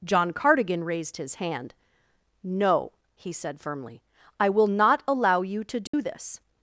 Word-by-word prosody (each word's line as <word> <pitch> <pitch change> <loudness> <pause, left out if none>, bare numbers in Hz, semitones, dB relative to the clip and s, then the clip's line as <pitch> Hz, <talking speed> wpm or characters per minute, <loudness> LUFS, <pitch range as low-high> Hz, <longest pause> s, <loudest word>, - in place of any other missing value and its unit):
John 175 -1 +2
Cardigan 225 - +3
raised 165 -2 -5
his 135 - -5
hand. 160 - -6 0.7
"No," 190 0 +1 0.2
he 180 - -11
said 145 -3 -5
firmly, 135 -6 -10 0.4
"I 205 -1 +4
will 215 +2 +5
not 210 +8 +4
allow 220 -10 +3
you 200 +4 -5
to 245 - -5
do 290 +7 -3
this. - - -6
185 Hz, 155 wpm, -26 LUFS, 165-215 Hz, 0.7 s, will